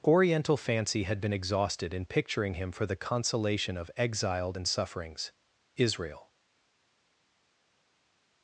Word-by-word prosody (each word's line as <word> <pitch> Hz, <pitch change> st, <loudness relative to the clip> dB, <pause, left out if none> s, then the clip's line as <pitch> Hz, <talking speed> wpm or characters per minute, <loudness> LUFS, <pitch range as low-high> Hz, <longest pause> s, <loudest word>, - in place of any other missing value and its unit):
Oriental 160 Hz, -2 st, +6 dB
fancy 110 Hz, -3 st, +1 dB
had 100 Hz, +1 st, -2 dB
been 105 Hz, -, 0 dB
exhausted 100 Hz, 0 st, 0 dB
in 90 Hz, 0 st, -4 dB
picturing 110 Hz, -7 st, 0 dB
him 95 Hz, +1 st, -5 dB
for 105 Hz, +5 st, -3 dB
the 100 Hz, -, -2 dB
consolation 105 Hz, -4 st, 0 dB
of 85 Hz, -1 st, -8 dB
exiled 95 Hz, -6 st, 0 dB
and 95 Hz, -1 st, -7 dB
sufferings 85 Hz, -2 st, -2 dB, 0.4 s
Israel. 95 Hz, -10 st, -1 dB
100 Hz, 115 wpm, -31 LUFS, 90-120 Hz, 0.4 s, Oriental